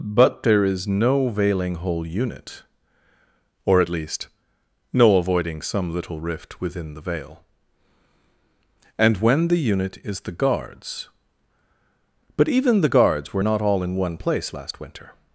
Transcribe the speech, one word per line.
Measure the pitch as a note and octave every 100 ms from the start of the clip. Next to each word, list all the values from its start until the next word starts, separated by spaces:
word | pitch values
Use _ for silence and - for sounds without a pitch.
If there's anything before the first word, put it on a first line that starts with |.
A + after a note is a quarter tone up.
But | G#2 G#2 C#3 -
there | A#2+ G#2
is | G2 F#2 G2+
no | G2 A#2 C#3 B2+
veiling | G#2 G2+ F#2+ F2+
whole | E2+ F2+ E2
unit, | E2 F2 B2+ C2+ - - _ _ _ _ _ _ _ _ _ _
or | - F#2
at | F2
least | E2+ D2+ - - _ _ _ _ _ _
no | B2+ A#2 F#2+
avoiding | F2 F2+ E2 D#2
some | - G2+ F2+
little | E2+ - D#2
rift | E2 D#2+ - -
within | F2+ F2 D#2
the | D2+
veil. | F2+ E2+ C2+ D#2 _ _ _ _ _ _ _ _ _ _ _ _ _ _ _ -
And | A2+ G2+
when | A2+ C#3+ E3+
the | F3
unit | B2+ F#2+ F#2+ -
is | A#2+ F#2+
the | -
Guards | E2+ C3+ F#2+ A#1 - - - - _ _ _ _ _ _ _ _ _ _ _ _ -
but | D3+
even | B3 C4 G#3+
the | D3+
Guards | C3 G#2 D2+ D2
were | G2
not | G#2 G#2+
all | G#2 G2
in | F2+ F#2
one | F2+ D#2+
place | E3+ B2 -
last | D2 C#2 -
winter. | C#2+ - - - _